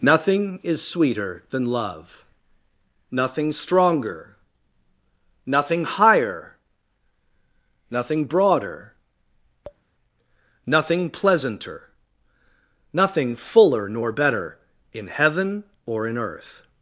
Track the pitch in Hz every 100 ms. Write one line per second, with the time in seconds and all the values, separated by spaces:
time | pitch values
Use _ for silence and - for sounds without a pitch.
0 | 131 156 - 196 202 185 170 156 - 175
1 | 147 107 98 87 _ 135 120 120 104 80
2 | 80 - _ _ _ _ _ _ _ _
3 | _ 127 131 - 151 147 - 185 180 160
4 | 110 82 80 _ _ _ _ _ _ _
5 | _ _ _ _ - 139 143 170 147 -
6 | 220 196 110 85 - _ _ _ _ _
7 | _ _ _ _ _ _ _ _ _ 120
8 | 120 156 143 170 196 156 98 80 98 _
9 | _ _ _ _ _ _ - _ _ _
10 | _ _ _ _ _ _ - 156 151 175
11 | 175 - 196 175 131 101 - 78 _ _
12 | _ _ _ _ _ _ _ _ _ 165
13 | 190 165 123 120 - 226 196 120 101 113
14 | 117 110 147 113 82 - _ _ _ 120
15 | 98 - 151 160 196 208 208 _ - 110
16 | 113 117 104 78 - - _ _